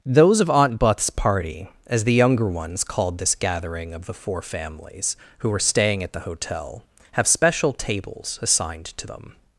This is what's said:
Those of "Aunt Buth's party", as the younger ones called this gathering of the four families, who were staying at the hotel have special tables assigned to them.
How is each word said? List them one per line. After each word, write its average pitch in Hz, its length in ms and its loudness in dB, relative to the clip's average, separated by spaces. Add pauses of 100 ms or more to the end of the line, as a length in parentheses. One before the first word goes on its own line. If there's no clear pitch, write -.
Those 160 340 8
of 175 100 2
"Aunt 139 300 4
Buth's - 320 2
party", 90 580 -2 (160)
as 113 200 -2
the 120 80 4
younger 120 360 4
ones 85 340 -6
called 90 360 -2
this 92 160 0
gathering 85 580 -4
of 85 140 -12
the - 80 -10
four 90 260 -6
families, - 760 -8 (240)
who 113 100 -2
were 104 100 -2
staying 104 420 2
at 87 100 -8
the 82 100 -10
hotel 80 640 -8 (300)
have 120 120 2
special 160 460 2
tables - 680 -6
assigned 82 440 0
to - 200 -12
them. - 300 -16 (240)